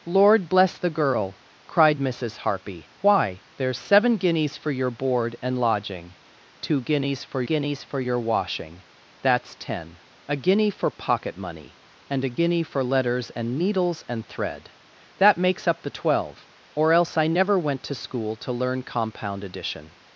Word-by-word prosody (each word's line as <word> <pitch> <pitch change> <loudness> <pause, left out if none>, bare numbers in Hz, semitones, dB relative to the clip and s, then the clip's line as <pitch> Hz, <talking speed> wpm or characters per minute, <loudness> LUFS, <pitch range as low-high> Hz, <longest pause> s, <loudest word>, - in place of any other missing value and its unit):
','Lord 195 +1 +5
bless 185 -1 +4
the 180 - 0
girl!' 130 - -1 0.3
cried 155 -3 +5
Missus 125 -3 -3
Harpy. 95 -5 -5
'Why, 195 - +3
there's 130 -2 -1
seven 205 - +5
guineas 165 -6 +1
for 150 - -3
your 130 -2 -1
board 120 -1 -1
and 125 0 -1
lodging; 100 -7 -1 0.4
two 145 - 0
guineas 140 -1 -1
for 130 -2 -4
guineas 145 0 -1
for 135 -2 -4
your 125 -1 -1
washing; 100 -6 -3 0.4
that's - - +1
ten; 85 +2 -8 0.3
a 145 - 0
guinea 195 +9 +3
for 205 - -1
pocket - - -2
money; - - -11 0.3
and 135 -1 -1
a 125 -2 -3
guinea 170 +4 +2
for 140 -4 -2
letters 125 -2 0
and 120 +4 -4
needles 180 -3 0
and 115 -2 -4
thread; - - -6 0.5
that 200 -1 +7
makes 180 +1 0
up - - +1
the - - -5
twelve, - - -2 0.2
or 155 +2 +3
else 170 -1 +4
I 155 - +4
never 190 +4 +3
went 145 -5 -2
to 140 - -5
school 110 -3 -5
to 125 - -6
learn 125 +1 -1
compound 110 -5 -4
addition.' 80 -4 -7
135 Hz, 165 wpm, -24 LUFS, 120-170 Hz, 0.5 s, that